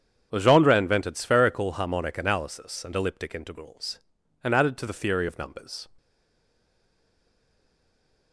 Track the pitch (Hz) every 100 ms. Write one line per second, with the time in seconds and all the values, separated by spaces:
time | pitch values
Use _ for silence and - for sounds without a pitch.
0 | _ _ _ 101 104 151 143 110 90 101
1 | 92 82 - 120 123 - 98 85 90 90
2 | 82 - 90 98 73 - - - 85 95
3 | 95 - - 85 78 80 76 - - -
4 | _ _ _ _ 123 120 143 127 117 101
5 | 101 92 87 - 69 - - - - -
6 | _ _ _ _ _ _ _ _ _ _
7 | _ _ _ _ _ _ _ _ _ _
8 | _ _ _